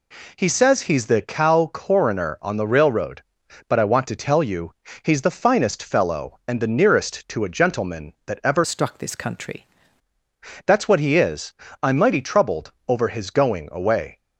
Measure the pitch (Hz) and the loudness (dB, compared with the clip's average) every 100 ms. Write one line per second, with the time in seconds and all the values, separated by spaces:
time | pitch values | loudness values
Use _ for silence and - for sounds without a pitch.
0 | _ - - - 180 - 254 269 - 139 | _ -20 -20 -2 -2 4 4 4 2 -2
1 | 113 113 - - 156 165 160 - - 196 | 2 0 0 0 4 4 2 -6 0 2
2 | 135 95 82 - 98 107 107 131 151 107 | 2 0 -4 -6 -6 -4 2 4 4 2
3 | 73 69 _ _ _ - _ 117 104 123 | -4 -10 _ _ _ -20 _ 0 2 0
4 | 131 107 - 151 131 90 85 _ - - | -2 -8 0 0 0 -4 -8 _ -20 -8
5 | - 147 175 - 240 247 113 - - 113 | -2 0 0 0 2 2 0 -4 -2 0
6 | 90 78 65 _ - 123 110 120 202 123 | 0 -2 -8 _ -6 -4 -2 2 4 4
7 | - - - 120 98 87 175 123 92 82 | 0 -12 -10 -6 -6 0 0 0 -6 -8
8 | 76 _ - 107 131 147 165 - 143 _ | -12 _ -10 -4 -2 0 -2 -4 -6 _
9 | 127 - 117 117 - - _ _ _ _ | -12 -8 -10 -10 -12 -14 _ _ _ _
10 | _ _ _ _ - - - 208 - 185 | _ _ _ _ -20 -6 0 2 4 2
11 | 147 160 104 76 - _ - - 135 135 | 4 2 2 -4 -14 _ -20 -4 0 2
12 | 226 165 - 208 143 - - _ - 120 | 2 0 0 0 0 -4 -8 _ -4 -2
13 | 110 113 95 - 135 92 73 85 95 110 | 0 -4 -2 0 0 -2 -8 -4 0 0
14 | 71 _ _ | -2 _ _